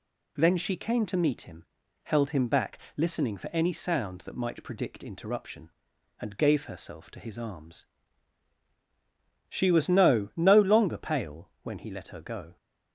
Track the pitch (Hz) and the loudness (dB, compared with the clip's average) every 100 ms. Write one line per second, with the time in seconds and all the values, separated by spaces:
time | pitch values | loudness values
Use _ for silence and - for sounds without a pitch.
0 | _ _ _ - 165 180 - 185 - 240 | _ _ _ 2 2 2 -2 -4 0 0
1 | 214 185 170 - - 80 - _ _ _ | 0 2 0 0 -10 -14 -16 _ _ _
2 | - 151 139 143 123 135 101 - - - | 0 2 2 0 2 0 -2 -10 -12 -2
3 | 170 - 127 101 - 165 170 175 - 160 | -2 0 -2 -2 -4 0 0 -2 -2 -2
4 | 101 92 - 123 120 - - 110 120 - | -2 -8 -10 -4 -4 -6 -12 -6 -6 -6
5 | 123 98 107 120 - 76 80 _ _ _ | -12 -10 -6 -6 -8 -16 -16 _ _ _
6 | _ _ 107 - 147 147 - 90 - 80 | _ _ -10 2 2 2 -2 -12 -10 -14
7 | - - 113 104 117 85 80 - - _ | -14 -12 -10 -6 -8 -8 -12 -18 -20 _
8 | _ _ _ _ _ _ _ _ _ _ | _ _ _ _ _ _ _ _ _ _
9 | _ _ _ _ _ - 190 170 143 185 | _ _ _ _ _ 0 4 4 4 6
10 | 175 117 101 - 175 214 190 220 196 104 | 6 6 0 2 6 8 8 4 4 -2
11 | - 151 82 76 85 _ 120 98 110 95 | -2 -2 -2 -10 -16 _ -8 -8 -8 -10
12 | - 85 80 110 85 - _ _ _ | -10 -14 -10 -10 -10 -20 _ _ _